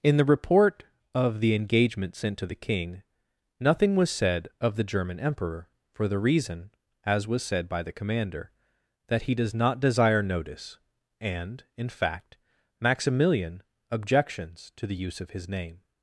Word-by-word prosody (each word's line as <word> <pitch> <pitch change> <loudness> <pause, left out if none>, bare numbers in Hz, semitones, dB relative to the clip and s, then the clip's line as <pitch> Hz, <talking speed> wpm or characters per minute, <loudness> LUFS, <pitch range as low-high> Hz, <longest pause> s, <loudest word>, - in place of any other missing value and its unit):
In 145 0 +6
the 145 - +6
report 185 +8 +5 0.3
of 125 -4 +1
the 115 -1 +4
engagement 110 -3 +2
sent 105 -3 -4
to 95 - -5
the - - -9
king, 90 -3 -4 0.6
nothing 170 +9 +4
was 180 -3 +4
said 90 - 0
of 115 -3 0
the 115 - 0
German 95 -3 -4
emperor 90 - -4 0.2
for 105 - -2
the 100 0 -1
reason, 105 - 0 0.3
as 100 0 0
was 120 +2 -1
said 90 -5 -3
by 85 -1 -3
the 85 - -10
commander, 105 -4 -4 0.6
"that 115 -1 0
he 125 +2 0
does 115 -3 -1
not 120 +2 +1
desire 115 -5 +5
notice, 90 -5 -6 0.4
and, 100 +3 -6
in 120 +1 -5
fact, 120 - -4 0.4
Maximilian 130 - +2 0.3
objections 105 - -1
to 115 - -7
the 100 - -5
use 90 -2 -7
of 95 -2 -11
his 95 -3 -10
name." 90 -2 -8
110 Hz, 160 wpm, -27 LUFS, 90-125 Hz, 0.6 s, In